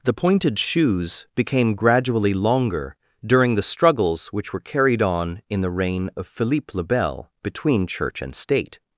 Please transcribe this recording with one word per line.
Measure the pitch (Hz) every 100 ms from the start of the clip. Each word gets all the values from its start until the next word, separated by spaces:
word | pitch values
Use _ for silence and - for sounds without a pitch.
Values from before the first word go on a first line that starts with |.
The | -
pointed | 113 175 196 156 104
shoes | - 170 147 92 82 - -
became | - 117 131 117
gradually | 101 113 123 127 113 104
longer | 95 104 131 123 85 69 - _ _
during | 110 127 123
the | 107
struggles | - - 170 135 90 82 -
which | 101 -
were | 92
carried | - 143 135 117
on | 101 87 85 87 _
in | 101
the | 92
reign | 90 92 92 92
of | -
Philippe | 92 - 117 151 -
le | 95
Bel | 85 123 85 64 - _
between | 101 - 156 117
Church | 90 - 69 -
and | 65
State. | - - 135 - - _